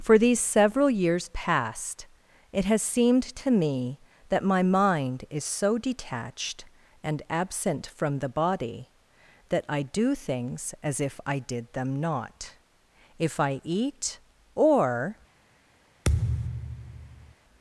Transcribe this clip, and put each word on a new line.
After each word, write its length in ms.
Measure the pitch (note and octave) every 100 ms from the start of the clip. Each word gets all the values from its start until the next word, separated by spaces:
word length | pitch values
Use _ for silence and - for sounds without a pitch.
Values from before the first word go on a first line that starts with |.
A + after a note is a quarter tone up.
For 160 | - A3
these 220 | A#3+ A#3
several 500 | - A3 G#3 C4 C#4+
years 400 | A3 E3+ F3 -
past, 760 | - - D#3 A2+ - - - - - _ _ _
it 140 | G3
has 160 | F#3+ G#3+
seemed 420 | - B3 A#3+ B3+
to 280 | - - C#4
me 480 | A3+ D#3 C3 B2 C#3 - _ -
that 140 | F#3+
my 200 | G3 F#3+
mind 640 | F#3 F#3 G3 E3 C3 B2+ -
is 160 | D3+
so 320 | - - G3+ A#3
detached 880 | C4 B3 - A#2+ A#2+ - - - - - _ _
and 180 | D#3 D3+ -
absent 560 | D#3+ F#3 - G3+ C#3+
from 320 | - - D#3 C#3
the 120 | C3+
body, 600 | D3+ E3+ F#3+ A#2+ A2 B2+ _ _ _ - _ _
that 160 | F3 -
I 140 | D3
do 320 | C#3+ F#3+ A#3+
things 580 | C#4 - B2+ B2 D3+ - -
as 180 | D3+ C3+
if 200 | C#3 -
I 120 | - C#3+
did 340 | B2 A#2+ A#2
them 260 | C3+ B2+ C#3
not. 560 | E3 C#3 A2 - - - _ _ _ _ _ -
If 220 | D#3+ -
I 220 | C#3+ C3+
eat, 560 | D3 F3+ C4 - - - _ _ _
or 600 | - D4+ C4+ C#3 A#2+ D3 - _ _ _ _ _ _ _ _ - - - - - - - - - - - - - _ _ _